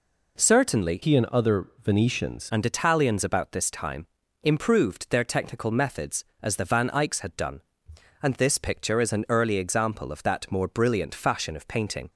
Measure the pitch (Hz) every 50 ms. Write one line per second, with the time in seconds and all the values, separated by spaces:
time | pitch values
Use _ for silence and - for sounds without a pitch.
0 | _ _ _ _ _ _ _ - - - 220 247 269 - - 113 90 82 85 98
1 | - 160 147 131 117 - - 123 113 113 107 95 87 - _ - - - 98 104
2 | 113 123 - - - 65 60 58 - - 113 110 101 120 - - - 170 165 160
3 | 147 123 107 95 - 92 - 92 78 _ - 92 - - - - - 76 67 71
4 | 87 _ _ _ _ _ _ _ - 156 151 147 - - 233 220 147 95 - -
5 | - _ - 120 120 - - 143 - - - - - 110 110 123 143 131 - -
6 | 73 71 - - - _ _ _ - 107 - - 95 - 120 117 120 127 - 143
7 | 151 - - - - 95 _ - 82 67 69 69 _ _ _ _ _ - - -
8 | _ - _ _ - 143 123 - 127 139 - - - - 98 - - - 107 117
9 | 120 110 110 104 110 - 117 113 117 113 104 95 92 90 - 113 113 110 107 -
10 | 69 65 76 - - 104 95 - - - 98 95 92 87 _ - 117 123 117 98
11 | 80 69 - - - 143 117 - - - 80 73 - - - 117 107 101 - -
12 | 64 76 _